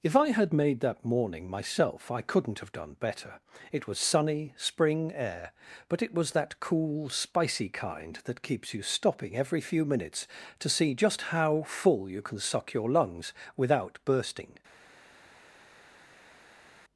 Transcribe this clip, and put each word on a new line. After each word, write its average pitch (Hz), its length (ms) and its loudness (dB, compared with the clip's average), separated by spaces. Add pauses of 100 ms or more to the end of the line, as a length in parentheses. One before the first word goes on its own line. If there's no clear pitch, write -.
If 156 120 2
I 294 140 8
had 208 220 2
made 147 280 4
that - 260 -2
morning 107 420 0
myself - 600 -2
I 120 140 -4
couldn't - 340 0
have - 140 -12
done 78 240 -12
better. - 440 -6 (320)
It 143 140 -4
was 101 140 -6
sunny, 151 580 2
spring 160 560 2
air, 90 400 -6 (360)
but 175 120 0
it 226 100 -2
was 170 200 0
that - 280 -2
cool, 156 480 0
spicy - 640 0
kind 80 460 -8 (100)
that 127 160 -6
keeps - 320 -4
you 104 80 -6
stopping - 540 0
every 139 260 0
few 160 240 0
minutes 120 400 -2 (320)
to - 120 -4
see 151 260 2
just 208 340 2
how 156 380 2
full 101 420 4
you 98 140 -6
can 107 160 -8
suck - 340 -2
your 113 160 0
lungs 101 420 2 (240)
without 127 480 2
bursting. - 540 0 (2500)